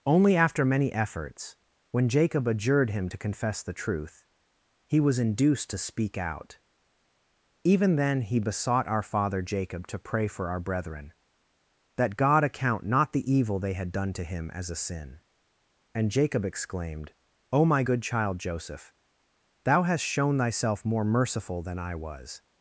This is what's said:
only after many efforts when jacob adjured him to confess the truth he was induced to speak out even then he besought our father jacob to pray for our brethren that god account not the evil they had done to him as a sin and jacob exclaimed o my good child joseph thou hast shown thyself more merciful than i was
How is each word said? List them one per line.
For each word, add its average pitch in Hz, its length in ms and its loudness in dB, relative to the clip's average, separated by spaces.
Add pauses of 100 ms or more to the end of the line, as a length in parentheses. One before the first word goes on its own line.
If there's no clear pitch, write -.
only 185 300 6
after 165 300 2
many 135 260 2
efforts 85 640 -6 (340)
when 123 180 2
jacob 143 380 2
adjured 120 420 2
him 98 180 -2
to 92 100 -8
confess 104 440 -4
the 90 120 -8
truth - 520 -6 (640)
he 147 100 2
was 139 220 4
induced 120 500 2
to 95 80 -6
speak - 380 -4
out 82 420 -8 (1080)
even 185 320 4
then 139 240 0
he 113 180 0
besought 120 480 -2
our 107 140 0
father 101 400 -2
jacob 92 460 -6
to - 120 -8
pray 110 260 -2
for 95 220 -6
our 90 120 -4
brethren 85 520 -6 (840)
that 107 180 0
god 147 300 4
account 120 400 -2
not 131 260 2
the 131 180 -2
evil 113 300 2
they 95 140 -2
had 92 180 -4
done 98 220 -2
to 90 100 -6
him 82 280 -6
as 87 180 -10
a 82 60 -6
sin 73 440 -10 (760)
and 110 180 0
jacob 127 340 2
exclaimed 82 640 -6 (400)
o 147 140 6
my 143 180 4
good 123 220 2
child 107 340 -2
joseph 82 560 -8 (680)
thou 151 180 4
hast 175 240 0
shown 143 320 2
thyself 117 480 0
more 110 200 0
merciful 107 580 0
than 90 160 -6
i 87 160 -6
was 76 480 -12 (180)